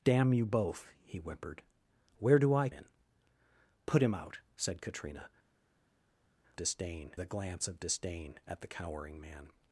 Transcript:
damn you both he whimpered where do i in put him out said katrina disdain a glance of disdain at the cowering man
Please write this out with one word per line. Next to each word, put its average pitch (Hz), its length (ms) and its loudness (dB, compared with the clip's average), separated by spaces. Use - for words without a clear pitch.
damn 127 300 6
you 117 140 2
both 104 460 -2
he - 160 -10
whimpered 80 420 -10
where 135 220 8
do 139 160 6
i 139 140 2
in - 160 -14
put 151 160 6
him 113 120 4
out - 260 -8
said - 260 -4
katrina - 480 -10
disdain 85 640 -6
a 90 60 -6
glance 92 420 -4
of 90 120 -10
disdain 82 640 -6
at - 160 -10
the - 60 -12
cowering 76 520 -8
man 76 300 -16